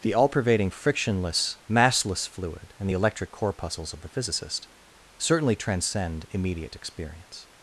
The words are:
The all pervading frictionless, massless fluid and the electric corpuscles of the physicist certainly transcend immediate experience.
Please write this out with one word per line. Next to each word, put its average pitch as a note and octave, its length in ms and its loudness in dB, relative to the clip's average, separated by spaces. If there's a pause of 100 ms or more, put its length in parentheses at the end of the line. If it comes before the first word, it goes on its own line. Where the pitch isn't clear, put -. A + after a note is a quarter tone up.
The G#2+ 140 2
all C3 140 6
pervading A2+ 420 4
frictionless, - 840 0 (120)
massless A2+ 580 4
fluid - 520 -10
and G2 100 -2
the F#2+ 60 2
electric F#2 400 0
corpuscles E2+ 600 -4
of D#2+ 80 -14
the E2+ 80 -14
physicist - 600 -6 (500)
certainly D3+ 380 2
transcend F2 760 -2
immediate F#2 460 -4
experience. - 720 -14 (140)